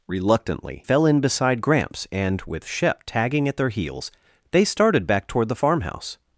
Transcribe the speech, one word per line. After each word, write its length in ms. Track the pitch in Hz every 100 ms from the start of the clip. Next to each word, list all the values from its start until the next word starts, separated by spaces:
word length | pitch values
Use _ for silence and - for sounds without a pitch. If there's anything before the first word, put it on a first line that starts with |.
| -
Reluctantly 760 | 92 95 113 - 80 - 67
fell 260 | - 135 160
in 140 | 147
beside 400 | 135 - 127 123
Gramps 460 | 139 151 - - -
and, 300 | 95 95 95
with 240 | - 80 -
Shep 360 | - 175 - -
tagging 400 | 117 120 147 139
at 100 | 139
their 120 | 131
heels, 420 | 107 76 65 - _ _ _ _
they 140 | 175
started 420 | 208 - 220 156 90
back 200 | 101 -
toward 220 | 123 113
the 60 |
farmhouse. 640 | 127 143 165 92 - - - _